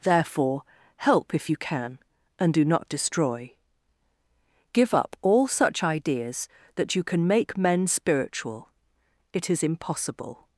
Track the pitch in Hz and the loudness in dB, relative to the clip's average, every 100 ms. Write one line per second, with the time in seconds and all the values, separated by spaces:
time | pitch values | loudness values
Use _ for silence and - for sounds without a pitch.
0 | 190 170 156 - 131 135 _ _ _ _ | 4 2 2 0 0 -2 _ _ _ _
1 | - 214 - 160 - 156 - 147 120 127 | 2 2 2 -6 -2 -4 -2 -6 -6 -12
2 | _ _ _ _ 175 160 151 165 - 143 | _ _ _ _ 2 4 4 2 0 -6
3 | - - 143 117 123 _ _ _ _ _ | -4 0 -2 -2 -12 _ _ _ _ _
4 | _ _ _ _ _ _ _ - 247 - | _ _ _ _ _ _ _ 2 4 2
5 | - - 190 226 269 - - - 175 156 | 0 -4 2 2 2 0 0 0 -2 -2
6 | 156 127 117 127 - _ _ - - 180 | -2 -4 -4 -8 -12 _ _ -6 -2 -2
7 | 175 170 175 214 - 196 180 180 185 - | 0 0 2 2 0 0 2 2 0 -2
8 | - 143 - - 123 110 - _ _ _ | 0 0 -2 -8 -10 -12 -16 _ _ _
9 | _ _ _ 185 - 170 156 165 - 151 | _ _ _ -6 -2 0 0 -2 -4 -6
10 | - - 87 - _ | -6 -8 -14 -14 _